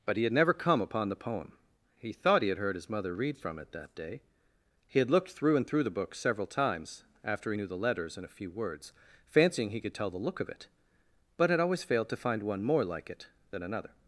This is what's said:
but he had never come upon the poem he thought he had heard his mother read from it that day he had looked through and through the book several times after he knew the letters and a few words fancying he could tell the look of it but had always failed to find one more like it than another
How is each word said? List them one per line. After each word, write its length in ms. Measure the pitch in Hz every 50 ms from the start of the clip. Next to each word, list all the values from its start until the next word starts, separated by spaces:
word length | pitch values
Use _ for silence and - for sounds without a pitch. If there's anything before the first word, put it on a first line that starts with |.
| _
but 120 | - 104
he 60 | 107 117
had 100 | 113 113
never 200 | 139 165 165 160
come 280 | - - 175 165 120
upon 280 | 98 - - 113 104 101
the 60 | 98
poem 380 | - - 117 113 92 73 - - _ _ _ _ _ _ _ _
he 160 | _ - 113
thought 300 | - _ - 180 202 180
he 80 | 117 98
had 80 | 92
heard 180 | 90 101 98 95
his 140 | 87 82 -
mother 240 | 110 107 92 92 87
read 240 | 92 127 147 143
from 220 | - - 87 80 80
it 120 | 76 -
that 220 | - 82 78 - _
day 280 | - 80 82 107 135 _ _ _ _ _ _ _ _ _ _ _ _ _
he 100 | _ -
had 140 | 135 127 117
looked 200 | 156 185 180 -
through 240 | - - 143 156 156
and 120 | 139 117
through 160 | - - 151 139
the 80 | 110
book 240 | 82 101 92 - -
several 320 | - - 127 113 101 98
times 560 | - - 139 139 123 92 82 78 - - - - _ _ _ -
after 280 | 113 104 - - 110
he 80 | 104
knew 100 | 104 104
the 100 | 87 92
letters 400 | 90 104 123 120 90 82 82 -
and 80 | 98 90
a 40 | 82
few 240 | - - 104 87
words 400 | 85 110 113 92 78 73 - - - - - - - - _
fancying 440 | _ - 156 160 180 - - 113 101
he 100 | 104 113
could 140 | - 104 -
tell 160 | - 107 98
the 60 | 87
look 220 | 90 107 165 180 -
of 100 | 92 -
it 200 | - _ - _ _ _ _ _ _ _ _ _ _ _ _ _ _
but 140 | - 170 170
had 80 | 175 165
always 240 | 170 180 185 170
failed 260 | - - 123 117 113 -
to 60 | 123
find 280 | - - 123 113 107 101
one 180 | 104 101 95
more 220 | 104 123 156 151 110
like 260 | 87 85 80 - -
it 160 | 90 _ - - _ _ _ _
than 140 | - 92 87
another 260 | 90 110 101 85 - - _ _